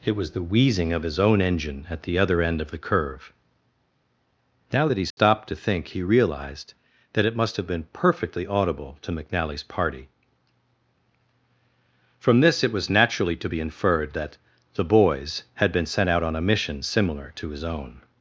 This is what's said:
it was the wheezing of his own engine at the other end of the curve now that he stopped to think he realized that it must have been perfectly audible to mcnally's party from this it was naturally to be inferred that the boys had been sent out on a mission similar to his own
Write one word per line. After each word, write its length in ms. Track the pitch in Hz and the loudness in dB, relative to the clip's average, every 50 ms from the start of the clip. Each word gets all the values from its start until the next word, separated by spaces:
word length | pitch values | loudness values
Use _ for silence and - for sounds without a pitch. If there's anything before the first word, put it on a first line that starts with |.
| - | -2
it 120 | 117 107 | -2 -2
was 160 | 101 92 78 | -2 -4 -4
the 120 | - 92 87 | -4 -6 -4
wheezing 500 | 85 98 117 131 135 110 92 85 82 85 | 0 2 4 4 4 2 0 0 0 0
of 100 | 82 80 | -2 -2
his 160 | 82 76 85 | -4 0 2
own 220 | 98 107 110 98 | 4 4 4 4
engine 440 | 92 90 90 80 76 76 69 69 78 85 | 4 2 0 0 -2 -6 -8 -10 -10 -10
at 140 | 80 73 - | -12 -10 -6
the 140 | 92 87 | -4 0
other 240 | 90 98 87 90 85 | 0 2 2 2 2
end 180 | 82 85 82 78 | 2 0 0 -2
of 120 | 76 - | -4 -6
the 80 | - - | -10 -12
curve 520 | - - 107 90 76 69 65 69 - - _ _ _ _ _ _ _ _ _ _ _ _ _ _ _ _ _ _ _ _ _ _ _ _ _ _ _ _ - | -4 -2 0 0 0 -2 -8 -14 -18 -20 _ _ _ _ _ _ _ _ _ _ _ _ _ _ _ _ _ _ _ _ _ _ _ _ _ _ _ _ 0
now 140 | 131 156 | 0 2
that 120 | 156 123 | 2 0
he 80 | 98 90 | 0 -2
stopped 440 | - _ - 107 107 107 - - - | -4 _ 4 4 4 4 2 -2 -12
to 60 | 98 | -12
think 340 | - - 113 98 87 78 - | -6 -2 -2 -2 -2 -4 -6
he 140 | - 95 | -8 -6
realized 680 | 90 90 110 127 117 87 73 67 71 71 67 - - - - _ _ _ _ _ _ _ | 0 4 4 4 4 2 0 -6 -10 -12 -12 -14 -16 -20 -20 _ _ _ _ _ _ _
that 120 | - 110 101 | -2 0 0
it 120 | 110 117 | 0 0
must 200 | 113 117 110 - | 0 -2 -2 -2
have 100 | - 90 | -6 -4
been 200 | 85 90 82 80 _ | -4 -6 -6 -6 _
perfectly 540 | - - - 180 165 - - 85 - 87 90 | -8 0 2 2 2 2 -6 -6 -4 -8 -6
audible 500 | 98 98 101 98 87 73 65 71 67 71 _ | -2 0 0 2 0 -2 -4 -8 -14 -14 _
to 100 | - - | -8 -6
mcnally's 520 | 85 80 76 _ 90 87 80 76 73 76 | -6 -6 -6 _ -2 -2 -2 -2 -6 -10
party 460 | - _ - - 87 78 69 65 65 _ _ _ _ _ _ _ _ _ _ _ _ _ _ _ _ _ _ _ _ _ _ _ _ _ _ _ _ _ _ _ _ _ _ _ _ _ _ _ _ _ _ | -12 _ -4 -2 -2 -2 -2 -6 -18 _ _ _ _ _ _ _ _ _ _ _ _ _ _ _ _ _ _ _ _ _ _ _ _ _ _ _ _ _ _ _ _ _ _ _ _ _ _ _ _ _ _
from 240 | _ - 131 117 123 | _ 2 4 6 6
this 220 | 147 170 160 - | 6 4 4 2
it 100 | - 127 | -2 -2
was 160 | 113 98 82 - | -2 -4 -2 2
naturally 460 | 98 104 117 117 - - 101 87 85 | 4 4 4 4 2 -2 -2 -2 -2
to 120 | - - | -4 -4
be 140 | - 87 80 | -6 -4 -4
inferred 520 | 80 80 - - - 98 87 78 76 73 | -4 -6 -6 0 0 2 2 2 -2 -4
that 240 | 71 80 76 73 - _ _ _ _ _ _ _ _ | -6 -8 -8 -8 -10 _ _ _ _ _ _ _ _
the 100 | - 92 | -4 0
boys 600 | 80 104 110 104 85 71 65 71 78 - - - _ _ | 4 6 6 6 6 2 -2 -6 -10 -12 -12 -14 _ _
had 180 | - 104 95 | 0 0 2
been 140 | 87 90 82 | 2 0 -2
sent 240 | - - - 98 90 | -2 -2 0 0 2
out 120 | 85 87 | 2 0
on 140 | 82 80 78 | 0 -2 -2
a 60 | 80 | -2
mission 400 | 85 98 110 101 - - 76 69 | 0 0 0 0 -2 -6 -8 -10
similar 500 | 67 - - 113 104 85 76 69 69 69 - | -10 -2 0 0 0 0 -2 -6 -12 -14 -14
to 120 | - - 80 | -12 -10 -10
his 160 | 73 71 80 | -8 -8 -6
own 380 | 85 82 76 67 60 58 - _ _ _ _ | -6 -6 -6 -8 -12 -16 -20 _ _ _ _